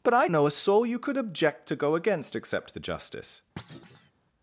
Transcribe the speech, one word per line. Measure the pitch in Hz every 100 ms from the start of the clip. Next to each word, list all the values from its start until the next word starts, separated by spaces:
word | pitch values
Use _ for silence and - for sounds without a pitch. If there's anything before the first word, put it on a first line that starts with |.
"But | -
I | 240 247
know | 160 147
a |
soul | 147 - 202
you | 240 240
could | 285 269
object | 226 156 156 - -
to |
go | 139 147
against | 165 190 180 123
except | 113 - 98 -
the | -
justice. | 78 80 - - - - _ - - - - 120 _ _ _ _